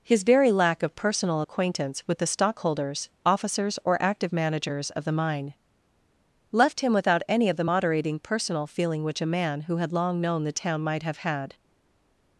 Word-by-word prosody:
His 230 Hz, -4 st, +3 dB
very 255 Hz, +3 st, +7 dB
lack 175 Hz, -4 st, +3 dB
of 170 Hz, -3 st, -2 dB
personal 190 Hz, -6 st, 0 dB
acquaintance 155 Hz, -2 st, -3 dB
with 175 Hz, -2 st, -1 dB
the 170 Hz, -, 0 dB
stockholders, 160 Hz, -6 st, -1 dB, 0.2 s
officers 200 Hz, +2 st, +1 dB
or 180 Hz, -1 st, +2 dB
active 195 Hz, 0 st, 0 dB
managers 155 Hz, -4 st, -2 dB
of 160 Hz, -, -6 dB
the 160 Hz, -, -1 dB
mine 150 Hz, -3 st, -2 dB, 1.0 s
left 250 Hz, +7 st, +4 dB
him 255 Hz, -4 st, +2 dB
without 185 Hz, -4 st, +3 dB
any 220 Hz, +2 st, +3 dB
of 180 Hz, -3 st, +1 dB
the 170 Hz, -1 st, 0 dB
moderating 160 Hz, -3 st, +1 dB
personal 175 Hz, -7 st, -2 dB
feeling 160 Hz, -1 st, -2 dB
which 155 Hz, -2 st, -3 dB
a 165 Hz, -, -2 dB
man 160 Hz, -3 st, -1 dB
who 165 Hz, +2 st, -3 dB
had 170 Hz, -2 st, -2 dB
long 175 Hz, 0 st, -1 dB
known 170 Hz, -2 st, -1 dB
the 150 Hz, -1 st, -3 dB
town 165 Hz, -1 st, -2 dB
might 155 Hz, 0 st, -2 dB
have 155 Hz, -2 st, -6 dB
had. 145 Hz, -6 st, -4 dB
170 Hz, 180 wpm, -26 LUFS, 155-190 Hz, 1.0 s, very